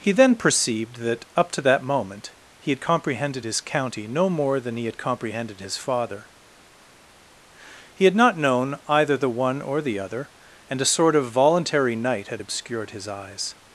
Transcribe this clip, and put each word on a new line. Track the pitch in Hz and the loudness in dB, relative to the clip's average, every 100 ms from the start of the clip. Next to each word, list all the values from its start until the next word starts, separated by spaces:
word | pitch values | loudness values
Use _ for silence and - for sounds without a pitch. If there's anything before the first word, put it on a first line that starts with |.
He | 202 | 2
then | 190 262 | 6 6
perceived | 233 160 - - 110 113 113 | 6 2 2 0 -4 -6 -6
that, | 117 117 - | -4 -4 -2
up | - 175 | 0 0
to | - | 0
that | 135 139 | 2 2
moment, | 131 139 98 104 - - _ _ | 2 -4 -4 -12 -18 -20 _ _
he | - | -4
had | 131 | -4
comprehended | - 165 - 123 143 131 | 0 0 -2 -4 -6 -6
his | 110 104 | -6 -8
county | - 151 131 113 107 | -4 -4 -4 -8 -6
no | 139 190 | -2 0
more | 165 139 135 | 0 0 -2
than | 120 117 | -4 -6
he | 117 | -6
had | - | -6
comprehended | 135 123 113 110 117 98 | -4 -4 -4 -6 -8 -12
his | 98 - | -12 -8
father. | - 123 117 101 - - _ _ _ _ - _ _ _ - _ _ - - - - | -4 -4 -4 -8 -16 -20 _ _ _ _ -20 _ _ _ -20 _ _ -20 -20 -20 -20
He | - | 4
had | 190 | 4
not | 196 240 175 | 6 4 6
known | 147 123 131 143 - | 2 2 0 -6 2
either | 147 147 131 | 2 4 2
the | 135 | 0
one | 117 127 135 | 0 -2 -2
or | - 147 | -4 -4
the | 147 101 | -2 -4
other, | 95 113 143 - - - - | -6 -8 -10 -18 -20 -20 -8
and | 131 | -2
a | |
sort | 135 - 165 | 0 4 4
of | 151 123 | 4 2
voluntary | 120 143 175 165 151 127 | 4 4 4 0 0 0
night | 113 123 110 98 | 0 -2 -4 -6
had | 113 | -10
obscured | 101 - - 117 104 | -8 -10 -6 -8 -8
his | 110 101 | -10 -10
eyes. | 98 98 98 - - _ | -12 -12 -10 -10 -12 _